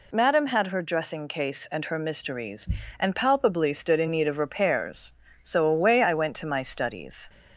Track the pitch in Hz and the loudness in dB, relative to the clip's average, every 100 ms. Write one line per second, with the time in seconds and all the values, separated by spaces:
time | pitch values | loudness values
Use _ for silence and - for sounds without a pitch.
0 | - 214 254 302 285 240 190 185 170 165 | -2 2 4 4 2 0 0 -2 0 -2
1 | 160 160 147 165 139 139 - 156 151 160 | -2 -6 -6 -4 -4 -2 -4 -4 -4 -4
2 | 156 151 - 127 110 104 - - - - | -2 -4 -4 -6 -6 -4 -4 -4 -6 -4
3 | 190 - 254 277 233 170 151 147 - 160 | -2 0 2 4 2 2 0 0 2 2
4 | 160 160 151 147 147 - 190 127 85 - | 2 2 0 0 -4 0 2 2 -2 -8
5 | - _ - - - 175 156 160 196 240 | -12 _ -20 -16 -2 2 4 4 4 4
6 | 208 160 156 123 156 139 131 - 123 101 | 4 2 -2 -4 -4 -2 -2 -2 -2 -4
7 | 67 - - - _ | -12 -12 -14 -18 _